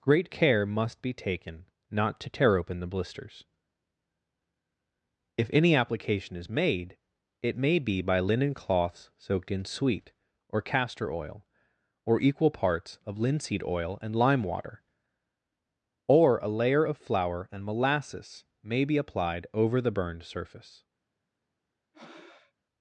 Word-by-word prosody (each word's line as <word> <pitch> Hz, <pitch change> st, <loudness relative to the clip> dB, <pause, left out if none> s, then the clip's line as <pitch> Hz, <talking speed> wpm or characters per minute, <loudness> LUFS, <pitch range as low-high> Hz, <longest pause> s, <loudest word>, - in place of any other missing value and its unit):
Great 155 Hz, +6 st, +4 dB
care 120 Hz, -11 st, +4 dB
must 110 Hz, +3 st, -3 dB
be 130 Hz, -, -3 dB
taken 90 Hz, -6 st, -7 dB, 0.2 s
not -, -, -1 dB
to -, -, -10 dB
tear -, -, +5 dB
open 90 Hz, 0 st, -4 dB
the 90 Hz, -, -6 dB
blisters. 90 Hz, 0 st, -8 dB, 1.9 s
If 115 Hz, -1 st, 0 dB
any 160 Hz, +2 st, +7 dB
application 110 Hz, -7 st, -1 dB
is 85 Hz, 0 st, -12 dB
made, 90 Hz, +1 st, -1 dB, 0.5 s
it 120 Hz, 0 st, -2 dB
may 155 Hz, +7 st, +3 dB
be 100 Hz, -8 st, -1 dB
by 95 Hz, 0 st, +2 dB
linen 115 Hz, +9 st, +1 dB
cloths 85 Hz, -7 st, -2 dB
soaked 95 Hz, -1 st, -4 dB
in 95 Hz, -1 st, -4 dB
sweet 125 Hz, -2 st, -2 dB, 0.3 s
or -, -, -2 dB
castor -, -, -2 dB
oil, -, -, -8 dB, 0.6 s
or 115 Hz, 0 st, +4 dB
equal 140 Hz, +4 st, +4 dB
parts 90 Hz, -, -2 dB
of 105 Hz, -1 st, -9 dB
linseed 120 Hz, -4 st, -1 dB
oil 90 Hz, +2 st, -4 dB
and 110 Hz, +1 st, -7 dB
lime 125 Hz, +2 st, +5 dB
water, -, -, -7 dB, 1.3 s
or -, -, +8 dB
a -, -, -5 dB
layer 125 Hz, +8 st, +3 dB
of 150 Hz, -1 st, -1 dB
flour 90 Hz, -3 st, -3 dB
and 100 Hz, 0 st, -11 dB
molasses 135 Hz, +7 st, -2 dB, 0.2 s
may 120 Hz, +6 st, 0 dB
be 150 Hz, +1 st, +1 dB
applied 85 Hz, -, -3 dB
over 110 Hz, +4 st, +2 dB
the 120 Hz, -2 st, 0 dB
burned 85 Hz, -5 st, -5 dB
surface. -, -, -13 dB
105 Hz, 135 wpm, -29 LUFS, 90-130 Hz, 1.9 s, or